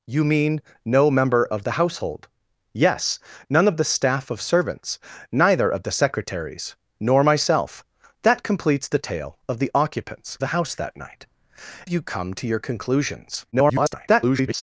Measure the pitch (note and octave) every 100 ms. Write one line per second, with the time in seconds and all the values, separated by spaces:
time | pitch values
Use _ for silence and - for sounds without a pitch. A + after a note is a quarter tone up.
0 | - C3+ D3 D3+ D3+ D#3 _ _ A2+ C3
1 | D3 C3 C3 A#2+ A#2 G#2+ G2+ B2+ E3+ -
2 | F2+ D2+ - _ _ _ _ G#2+ E3+ -
3 | - - - - - D3 G3+ D#3+ D3+ -
4 | C3 C3+ - A2 - E3+ C3 D#2 - -
5 | - - - B2 F3+ E3+ G2+ F#2+ G#2 -
6 | C#3 - - F2+ D2+ - - - _ _
7 | A2 C3 D3 D3+ - D#3 D2+ - _ _
8 | _ _ G#3+ B3 - G3+ D#3 C#3 - C#3
9 | - E2+ C#2+ - - A#2 C3+ C3+ D3+ A#2
10 | - - - - C3+ F3 D#3+ - D#2+ -
11 | C2+ - - _ _ _ - - - F3
12 | - G2+ F2+ G2 A#2 A2 - A#2 - C#3
13 | C#3+ - - - - A#2+ D3 C3 D3 -
14 | - A3+ B2 C3+ C3 -